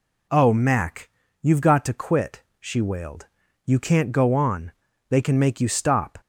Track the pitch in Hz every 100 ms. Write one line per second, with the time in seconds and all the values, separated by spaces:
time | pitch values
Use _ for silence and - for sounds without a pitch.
0 | _ _ _ 147 127 113 127 127 85 -
1 | - _ _ _ 147 151 156 147 - 120
2 | - 160 98 - _ _ - 123 101 92
3 | 82 76 - _ _ _ - 127 - 165
4 | 127 135 123 131 143 92 85 _ _ _
5 | _ 131 131 135 139 - 120 - 151 127
6 | 76 -